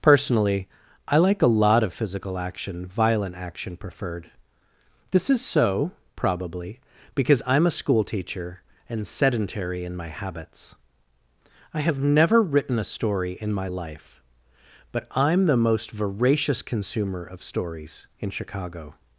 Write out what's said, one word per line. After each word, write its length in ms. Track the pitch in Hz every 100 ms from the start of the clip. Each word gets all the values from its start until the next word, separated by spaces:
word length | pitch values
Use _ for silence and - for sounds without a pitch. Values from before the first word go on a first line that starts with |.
Personally, 640 | - 143 - 117 104 98 92 _ _ _ -
I 100 | 151
like 260 | 185 202
a 140 | 135 110
lot 260 | 104 113
of 100 | 104
physical 460 | - 104 95 98 92
action 460 | 90 - - 87
violent 500 | 90 98 113 110 95
action 420 | 90 90 - - 87
preferred. 540 | 95 - 92 85 80 - _ _ _ _ _ _ _
This 180 | 185 -
is 120 | 262
so, 500 | - 156 110 98 170 - _
probably, 640 | - 101 87 90 87 87 113 _ - -
because 300 | - 131 131
I'm 220 | - 139 170
a 40 |
school 320 | - - 117
teacher 580 | 104 104 87 95 87 87 _ _ _
and 160 | 117
sedentary 760 | 101 - 139 120 101 107 90 90
in 120 | 87
my 120 | 90 82
habits. 680 | 80 98 82 78 - - - _ _ _ _ _ _ _ _ _
I 80 | 160
have 200 | 147 139
never 400 | 143 147 160 233
written 380 | 190 139 - 117
a 40 |
story 540 | 101 - 110 101 90 92
in 140 | 107
my 140 | 101
life, 560 | 95 90 82 76 - _ _ _ _ _ _ - _
but 140 | 117 -
I'm 360 | 135 143 180 185
the 100 | 123
most 340 | 117 110 -
voracious 680 | 107 104 101 123 151 - 123
consumer 640 | - 113 98 113 101 92
of 180 | 87 92
stories 640 | - 113 87 82 78 - - _
in 100 | 101
Chicago. 680 | - - 101 90 82 76 - _